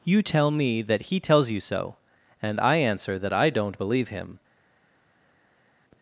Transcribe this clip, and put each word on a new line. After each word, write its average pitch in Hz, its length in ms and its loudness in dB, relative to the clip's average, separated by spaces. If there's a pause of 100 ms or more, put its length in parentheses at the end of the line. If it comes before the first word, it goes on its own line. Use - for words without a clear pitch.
You 202 200 2
tell 147 260 2
me 135 320 0
that 107 300 -2
he 190 80 0
tells 147 320 4
you 104 80 -4
so, 92 380 -6 (440)
and 107 180 -4
I 127 180 2
answer 104 420 -2
that 95 140 -2
I 131 180 2
don't 104 280 -4
believe 113 320 -2
him. 92 280 -10 (1600)